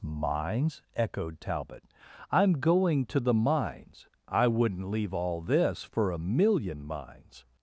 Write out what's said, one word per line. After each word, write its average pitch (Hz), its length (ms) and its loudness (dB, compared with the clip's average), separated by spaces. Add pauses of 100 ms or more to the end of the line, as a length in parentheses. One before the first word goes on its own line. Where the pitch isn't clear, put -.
"Mines?" 76 800 -2 (140)
echoed 92 460 -4
Talbot, 73 420 -6 (480)
"I'm 175 280 4
going 165 480 2
to - 120 0
the 123 140 2
mines! 113 720 0 (200)
I 110 200 2
wouldn't 107 420 0
leave 104 240 -2
all 87 280 -2
this 117 420 0
for 104 280 -2
a 82 80 -4
million 101 680 0
mines. 67 600 -12 (180)